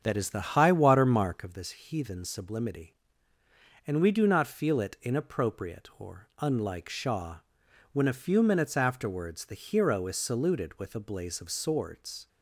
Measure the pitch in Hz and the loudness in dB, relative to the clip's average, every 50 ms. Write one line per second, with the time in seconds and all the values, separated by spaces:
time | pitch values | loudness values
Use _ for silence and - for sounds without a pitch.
0 | _ 110 101 104 95 - - 104 90 - - 143 151 175 185 165 151 139 131 131 | _ -2 -2 -2 -4 -4 -6 -8 -8 0 4 6 6 6 6 8 8 8 8 8
1 | 131 131 120 107 98 90 85 - - 90 - 98 87 - - - - - 160 156 | 6 6 4 4 2 0 -4 -8 -12 -14 -12 -12 -12 -12 -14 -16 -14 -8 -6 -6
2 | 135 - 95 90 87 - - - 95 90 107 113 117 110 82 85 82 - _ _ | -6 -6 -8 -10 -8 -8 -10 -10 -8 -8 -6 -4 -4 -4 -6 -10 -16 -20 _ _
3 | _ _ _ _ _ _ _ _ _ _ _ _ _ _ _ - _ - 147 151 | _ _ _ _ _ _ _ _ _ _ _ _ _ _ _ -14 _ -2 0 4
4 | 175 208 196 220 214 202 190 165 143 - - - 151 156 156 123 101 95 - _ | 4 4 4 4 4 4 4 4 2 0 -4 -4 0 2 2 2 0 -2 -6 _
5 | - 120 127 147 147 _ - - 127 113 - - 95 87 87 90 _ - _ - | -4 -2 -2 -2 -4 _ -2 0 0 0 0 -4 -10 -10 -10 -12 _ -20 _ -16
6 | 101 95 90 92 104 _ _ - 147 147 135 117 104 101 90 87 - - - - | -16 -14 -14 -18 -20 _ _ -4 -2 0 0 0 -2 -2 -4 -6 -10 -10 -10 -6
7 | - 135 113 95 85 82 82 82 _ _ _ _ _ _ _ - _ _ _ 139 | -4 -4 -4 -4 -4 -8 -12 -16 _ _ _ _ _ _ _ -20 _ _ _ 0
8 | 139 135 127 131 - - 185 214 226 214 202 175 151 - - 143 127 127 127 - | 0 0 0 -2 -2 2 2 4 4 4 4 2 0 0 0 0 0 0 0 -2
9 | - 104 92 92 85 82 78 - - _ 107 - - - - 214 208 156 110 95 | -6 -6 -6 -6 -8 -8 -10 -12 -12 _ -14 -14 -8 -2 0 2 2 2 2 0
10 | 90 92 92 - - - 123 117 143 180 180 127 87 76 - - 98 - - 113 | -2 -4 -4 -4 -4 -2 -2 0 0 0 0 -2 -4 -8 -8 -12 -12 -8 -8 -10
11 | 104 - 101 92 87 87 82 - 87 85 - - - 160 156 143 95 82 82 _ | -8 -6 -8 -6 -6 -8 -8 -10 -10 -8 -8 -6 -4 -2 -2 -2 -4 -6 -12 _
12 | _ - - - - _ _ _ | _ -14 -14 -14 -16 _ _ _